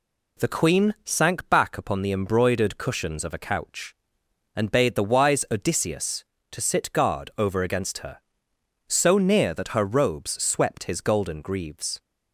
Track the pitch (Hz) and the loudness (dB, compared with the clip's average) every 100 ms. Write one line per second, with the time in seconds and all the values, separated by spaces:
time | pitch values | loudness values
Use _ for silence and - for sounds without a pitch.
0 | _ _ _ _ 123 - 165 180 208 - | _ _ _ _ -4 2 4 4 2 -2
1 | - - 160 180 - 165 104 - - 98 | -6 2 2 2 2 2 2 -6 -4 -2
2 | 98 98 98 113 123 120 104 - - - | 0 -2 2 4 4 4 0 0 -6 -4
3 | 85 78 82 80 - 95 - - - _ | -6 -6 -6 -8 -4 -4 -4 -14 -16 _
4 | _ _ _ _ _ - 110 123 123 104 | _ _ _ _ _ -4 0 2 2 2
5 | 101 127 143 143 - 107 - 160 - 73 | 2 4 4 2 -2 -2 -2 -2 -4 -6
6 | - - _ _ _ - - 180 - - | -6 -8 _ _ _ -6 -2 -2 -2 0
7 | 123 73 71 - 104 92 90 95 95 - | 0 0 -8 -2 0 0 -2 -2 -4 -8
8 | - - _ _ _ _ _ _ _ - | -12 -16 _ _ _ _ _ _ _ 2
9 | 175 202 185 208 107 80 92 113 101 127 | 4 4 4 4 2 -2 -2 0 2 2
10 | 127 76 - - - - 131 - - 85 | 0 -2 -8 -4 -4 0 0 -2 -6 -2
11 | - 107 90 78 76 95 80 76 - - | 2 2 0 -6 -6 -6 -6 -8 -10 -10
12 | _ _ _ | _ _ _